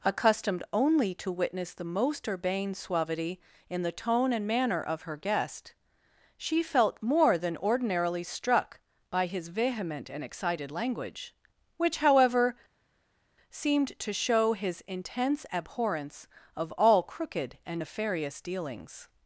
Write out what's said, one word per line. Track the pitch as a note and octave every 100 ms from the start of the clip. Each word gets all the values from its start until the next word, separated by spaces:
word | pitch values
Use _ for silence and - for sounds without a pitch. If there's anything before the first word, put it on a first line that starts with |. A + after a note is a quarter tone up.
Accustomed | G3 - A3+ G#3+ - F3+ -
only | G#3 C#4+ D#4+ G3+
to | F3+ G3
witness | F3+ F3+ F#3 F3
the | -
most | E3+ F3+ C4+ D4 -
urbane | F#3 F3+ F#3+ G3
suavity | F#3+ - E3+ D#3+ D#3+ E3 F3+ _ - _
in | F3+
the | F3
tone | - A#3 A#3 C4
and | A#3 G#3
manner | A#3 B3+ F3
of | - D#3+
her | E3
guest, | D3+ G3 G3+ C3 - - _ _ _ _ _ _ _
she | - D#4+
felt | E4 C4+ G#3+ -
more | A3 D#4 D4 E3+
than | E3+ E3+
ordinarily | G3+ B3 A#3+ F3+ F3 F3
struck | F3 - - B3 - - _ _ _
by | F#3 F3+
his | F#3+ E3
vehement | F#3 B3 A#3 F3 D3+ -
and | D3
excited | C#3 - F3+ E3+ C#3
language; | D#3 B3 F#3+ G#2+ - - _ _ _ _
which, | _ E4 -
however, | D4+ C4+ B3+ A#3+ B3 A#3+ _ _ _ _ _ _ _ _ _
seemed | - D4 C#4+ C4+ -
to | -
show | G3 - A3+ A3
his | G#3+ G3 F3 -
intense | F#3 F3+ A#3+ C4 D4 -
abhorrence | F3+ D#3+ - A3+ D#3+ C#3+ - - - - -
of | E3
all | - A3 G3+
crooked | E3+ - D#4+ F3+ B2+ - -
and | E3+
nefarious | D#3 - G#3+ F3 C#3+ -
dealings. | - F#3 D3+ A2 E2 - - _